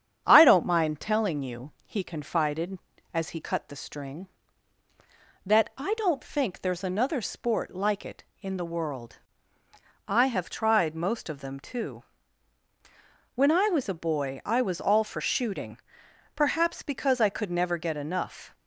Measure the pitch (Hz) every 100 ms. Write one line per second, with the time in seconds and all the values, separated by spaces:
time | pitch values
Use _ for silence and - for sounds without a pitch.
0 | _ _ - 240 320 185 175 170 156 151
1 | - 214 214 151 131 117 135 _ _ 214
2 | - 156 - 170 151 147 180 196 _ _
3 | _ 165 160 165 - 180 - 127 - 151
4 | 139 143 190 _ _ _ _ _ _ _
5 | _ _ _ _ 185 214 220 - 302 440
6 | 415 269 - 302 240 - 185 175 185 185
7 | 269 277 - - 240 208 - 180 202 202
8 | 123 - _ _ 196 190 170 170 156 131
9 | 117 - _ _ _ _ _ - _ _
10 | - 208 262 226 165 - 220 220 160 160
11 | 175 233 - 139 135 139 - 247 175 117
12 | _ _ _ _ _ _ _ _ - -
13 | _ _ _ - 277 330 415 339 226 165
14 | 165 156 139 135 - 240 220 175 - 214
15 | 214 - - - 240 160 110 - _ -
16 | - _ _ - 285 320 339 - - 262
17 | 277 254 214 - 185 175 175 170 165 151
18 | 147 185 127 - - _